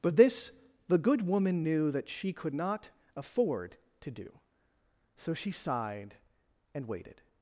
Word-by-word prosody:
But 175 -2 +1
this 240 0 +7 0.4
the 180 - +6
good 245 - +3
woman 185 -2 +2
knew 155 -1 +2
that 140 -1 -3
she 195 -2 -4
could 155 -3 -6
not 195 +8 -3 0.2
afford 140 - -2 0.2
to - - -10
do; - - -15 0.8
so 165 - -4
she 200 +5 -4
sighed 105 - -5 0.6
and - - -7
waited. - - -10
175 Hz, 145 wpm, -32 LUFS, 145-205 Hz, 0.8 s, this